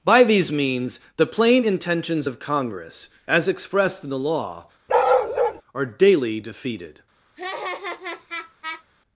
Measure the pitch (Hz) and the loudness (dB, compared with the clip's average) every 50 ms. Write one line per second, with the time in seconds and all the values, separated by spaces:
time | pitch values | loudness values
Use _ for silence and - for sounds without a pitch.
0 | _ 180 214 247 254 214 220 196 165 - 151 147 143 135 127 123 127 123 - - | _ 4 6 6 8 6 6 4 4 2 0 0 0 0 0 -2 -2 -4 -6 -8
1 | - _ _ - 160 156 - - 226 233 247 262 233 214 190 175 - 175 175 170 | -10 _ _ 0 0 0 2 2 4 6 6 4 4 2 0 -2 -2 -2 -2 -2
2 | 151 - 165 156 135 139 120 - - - 147 143 131 117 101 90 82 80 - - | -2 -2 -2 -2 -2 -4 -6 -8 -6 -4 -2 -2 -2 -4 -6 -10 -12 -10 -10 -10
3 | - - _ _ _ - 143 170 151 190 180 - - - - 196 196 180 185 - | -10 -10 _ _ _ 0 0 2 2 0 0 -2 -4 -2 0 0 0 0 -2 -4
4 | - 143 135 131 135 151 160 143 110 92 85 85 - _ _ _ _ _ - - | -8 -8 -6 -4 -4 -2 -2 -4 -4 -8 -12 -14 -18 _ _ _ _ _ 0 2
5 | 262 254 254 - 427 - 523 - - - - - _ _ _ 131 139 123 104 - | 4 4 4 2 2 -2 -2 -2 -2 -2 -2 -8 _ _ _ -6 -6 -6 2 4
6 | 185 202 190 151 123 113 110 110 104 113 104 - - 127 110 95 87 78 76 - | 6 6 6 4 2 -2 -4 -6 -8 -10 -14 -8 -8 -8 -8 -8 -12 -16 -18 -20
7 | _ _ _ _ _ _ _ - 359 370 480 - - 571 523 - 381 359 359 349 | _ _ _ _ _ _ _ -12 -12 -10 -10 -8 -8 -10 -10 -10 -10 -12 -12 -10
8 | 370 349 359 370 _ _ 339 339 330 330 _ _ - 320 320 - _ _ _ _ | -12 -14 -14 -14 _ _ -14 -14 -14 -16 _ _ -14 -14 -14 -14 _ _ _ _
9 | _ _ _ | _ _ _